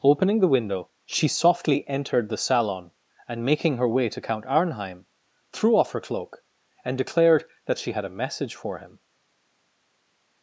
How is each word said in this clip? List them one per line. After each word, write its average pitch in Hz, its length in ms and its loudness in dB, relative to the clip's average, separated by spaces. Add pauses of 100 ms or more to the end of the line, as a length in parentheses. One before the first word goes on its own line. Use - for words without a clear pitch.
Opening 185 360 4
the 190 80 4
window, 110 420 0 (160)
she - 220 0
softly - 600 2
entered 135 420 -2
the 113 80 -4
salon, 98 540 -2 (360)
and 117 180 -6
making 147 320 0
her 123 100 2
way 120 220 0
to 104 120 -8
Count 110 260 -6
Arnheim, 120 580 -2 (460)
threw 226 260 2
off 151 140 2
her 117 100 -4
cloak, - 420 -8 (400)
and 131 140 -4
declared 165 460 4 (240)
that 127 100 -2
she - 140 -6
had 104 160 -4
a 90 40 -8
message 117 440 -6
for 95 240 -8
him. 92 220 -18 (1400)